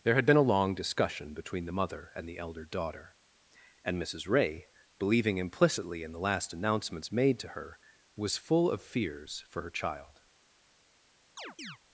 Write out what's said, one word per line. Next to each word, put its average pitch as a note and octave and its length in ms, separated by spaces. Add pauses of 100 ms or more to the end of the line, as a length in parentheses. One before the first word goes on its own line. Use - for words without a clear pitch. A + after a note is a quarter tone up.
There A#2 120
had C3 100
been D3 120
a D3+ 40
long G2 320
discussion F2 640
between F2 320
the E2+ 40
mother E2+ 460
and E2+ 120
the E2+ 120
elder E2 240
daughter; D#2+ 540 (680)
and F2+ 160
Missus E2 300
Ray, F2 380 (300)
believing G#2 420
implicitly F2 680
in D#2+ 80
the E2 100
last F#2+ 300
announcements F2+ 580
made B2 300
to E2+ 80
her, D2 320 (340)
was G#2 220
full E3+ 340
of G2+ 100
fears D2+ 680
for E2+ 120
her E2+ 100
child. D2 500 (1700)